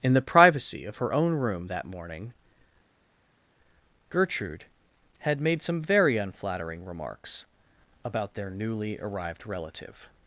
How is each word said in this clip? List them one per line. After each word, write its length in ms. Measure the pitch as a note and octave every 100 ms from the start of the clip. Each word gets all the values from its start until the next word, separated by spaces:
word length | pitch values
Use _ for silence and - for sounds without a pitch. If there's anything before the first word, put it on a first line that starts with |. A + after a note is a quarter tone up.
In 100 | C3
the 80 | C3
privacy 640 | C3 E3+ F3 D3 - -
of 120 | E2+ -
her 160 | -
own 220 | C3+ E3+
room 340 | D#3 A#2+ F2+ F2+
that 180 | F2+ -
morning, 460 | F#2 E2+ D#2+ A2+ - _ _ _ _ _ _ _ _ _ _ _ _ _ _ _ _ _
Gertrude 560 | E3+ F#3+ - F#2+ D#2 - _ _ _ _ _
had 220 | D3+ D3
made 220 | D#3 E3
some 180 | - E3+
very 360 | D#3 G3+ E3+ A2+
unflattering 680 | G2 - G2+ F2+ E2 E2 F2+
remarks 600 | E2+ C#2 G#1 - - - _ _ _ _ _ B2+
about 300 | A2+ G2+ -
their 160 | G2
newly 480 | F#2+ A2 A2 G#2+ G#2
arrived 460 | G#2 G2 F2 - G#2+
relative. 600 | F#2 D#2+ - - - - _